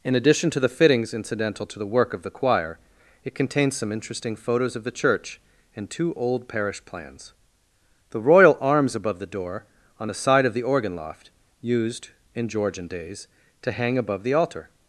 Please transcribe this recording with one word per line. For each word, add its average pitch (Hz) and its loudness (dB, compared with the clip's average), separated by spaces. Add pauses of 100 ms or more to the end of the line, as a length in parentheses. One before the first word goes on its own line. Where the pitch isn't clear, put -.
In 131 0
addition 147 4
to 147 -2
the 127 2
fittings 131 4
incidental 107 -4
to - -14
the 104 -4
work 110 2
of 90 -14
the 98 -8
choir, 90 -2 (440)
it - -10
contains 139 0
some 107 -4
interesting 110 -8
photos 123 -2
of 113 -8
the 120 -8
church - 0 (360)
and 104 -10
two 170 -2
old 123 -4
parish 101 -6
plans. - -16 (760)
The 113 -6
royal 156 8
arms 135 2
above 104 -4
the 98 -8
door, 92 -8 (340)
on 110 -6
the 104 -6
side 135 4
of 123 0
the 120 -4
organ 113 -2
loft, 78 -14 (280)
used, 117 -4 (240)
in 120 -6
Georgian 104 -4
days, 90 -12 (340)
to 120 -4
hang 120 0
above 101 -4
the 127 -2
altar. 147 -2 (200)